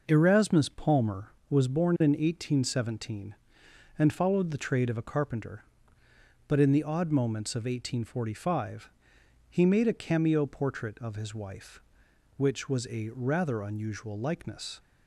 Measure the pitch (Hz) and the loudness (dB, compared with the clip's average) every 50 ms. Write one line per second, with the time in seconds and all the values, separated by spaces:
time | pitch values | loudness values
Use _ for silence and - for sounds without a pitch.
0 | _ - 156 151 160 180 196 214 208 - - 160 135 - _ - - 160 156 135 | _ 4 4 6 6 6 6 6 4 6 4 4 4 2 _ -4 0 2 2 4
1 | 113 107 98 95 107 - _ _ _ _ 147 139 131 127 131 156 175 175 175 165 | 2 0 -2 -6 -10 -14 _ _ _ _ 2 2 2 2 0 0 2 2 4 4
2 | 165 147 147 - 151 165 165 _ - - 156 135 127 - - 131 113 117 110 104 | 4 4 4 4 0 -2 -2 _ -2 0 2 2 2 0 -2 -2 -2 -2 -6 -8
3 | - - 110 101 98 101 101 _ _ _ _ _ _ - - - - _ - - | -8 -10 -10 -10 -10 -14 -18 _ _ _ _ _ _ -20 -20 -20 -20 _ 0 2
4 | 151 151 - - 175 190 196 196 185 165 147 131 - - 135 127 123 120 113 117 | 2 2 4 4 0 2 2 2 0 -2 -4 -6 -4 -2 0 0 0 0 -2 -6
5 | - - - 147 147 - - 110 104 95 95 107 _ _ _ _ _ _ _ _ | -8 -4 -4 -4 -4 -2 -6 -8 -8 -8 -14 -16 _ _ _ _ _ _ _ _
6 | _ _ _ _ _ _ _ _ _ - 151 139 147 139 139 147 151 151 156 170 | _ _ _ _ _ _ _ _ _ 0 4 4 6 6 6 2 0 -2 -4 -2
7 | 180 160 151 135 120 117 110 110 107 - - 120 107 127 123 123 - - - 120 | 0 0 2 0 2 0 -2 -4 -6 -6 -6 -6 -4 -4 -6 -6 -6 -6 -4 -4
8 | 110 - - 127 117 110 107 - - 180 175 143 107 104 104 113 - - _ _ | -4 -4 -4 -6 -4 -4 -6 -4 -4 -2 -2 -2 -4 -6 -10 -14 -16 -20 _ _
9 | _ _ _ _ _ _ _ _ _ _ - - 175 185 196 214 240 226 202 - | _ _ _ _ _ _ _ _ _ _ 2 4 4 4 4 4 2 0 0 -2
10 | - - 170 160 160 160 156 151 147 139 - - 143 135 - - - 110 104 - | -2 -2 0 2 2 2 2 2 0 -2 -4 -4 -4 -4 -4 -6 -10 -10 -10 -10
11 | 120 113 104 104 110 104 107 110 104 95 98 101 - - - - _ _ _ _ | -10 -8 -8 -8 -8 -8 -8 -10 -10 -10 -12 -14 -16 -20 -20 -20 _ _ _ _
12 | _ _ _ _ _ _ _ - 135 139 135 - - - 135 123 117 - 117 113 | _ _ _ _ _ _ _ 0 0 0 0 -2 -6 -4 -4 -4 -4 -6 -8 -6
13 | 107 110 120 131 120 131 147 175 185 147 120 107 101 104 107 107 107 110 104 - | -6 -8 -8 -4 -2 -2 0 0 0 -2 -2 -4 -4 -6 -6 -6 -6 -6 -8 -8
14 | - 110 104 104 113 147 175 - - - - - - - - - _ _ _ _ | -10 -10 -8 -6 -4 -4 -6 -6 -8 -12 -12 -10 -14 -14 -14 -16 _ _ _ _
15 | _ | _